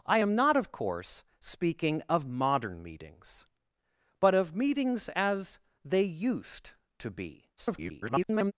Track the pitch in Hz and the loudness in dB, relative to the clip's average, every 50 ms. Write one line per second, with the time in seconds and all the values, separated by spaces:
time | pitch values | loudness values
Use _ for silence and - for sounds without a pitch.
0 | _ - 196 226 208 202 208 226 269 294 302 277 226 - - - 113 98 87 85 | _ 2 2 4 4 4 4 4 4 4 4 2 0 -2 -6 -4 -2 -2 -2 -4
1 | 92 - - - _ _ _ _ - - - _ 180 170 160 - 170 156 156 160 | -6 -12 -16 -18 _ _ _ _ -16 -16 -6 _ 0 0 0 0 -2 0 0 -2
2 | - - 160 170 143 131 123 123 131 135 139 135 117 104 90 85 85 85 80 80 | 0 0 0 0 0 -2 -2 0 2 4 4 2 0 -4 -8 -8 -10 -12 -12 -14
3 | 82 76 78 80 - - - - - _ _ _ _ _ _ _ _ _ _ _ | -14 -18 -18 -20 -20 -20 -20 -20 -20 _ _ _ _ _ _ _ _ _ _ _
4 | _ _ _ _ - 190 185 190 190 160 156 202 269 285 285 285 269 254 247 214 | _ _ _ _ 6 6 6 6 2 2 -2 -2 0 0 0 0 0 0 0 -2
5 | - - - 180 196 202 202 196 190 - - - _ _ _ _ _ 139 180 190 | -4 -6 -2 0 2 2 0 0 -4 -10 -14 -20 _ _ _ _ _ 0 2 2
6 | 202 190 160 156 196 254 226 131 - - - - - - - _ _ _ _ _ | 2 2 -2 -2 -2 -2 -2 -2 -6 -10 -16 -16 -18 -20 -20 _ _ _ _ _
7 | - 113 92 98 92 82 67 60 _ _ _ - - - 185 - 82 90 76 - | -10 -8 -6 -6 -8 -8 -10 -14 _ _ _ -6 -6 -6 -4 -4 -8 -10 -8 -8
8 | - 110 - - 185 - 214 214 202 202 - | -6 -2 0 0 0 2 0 0 0 0 0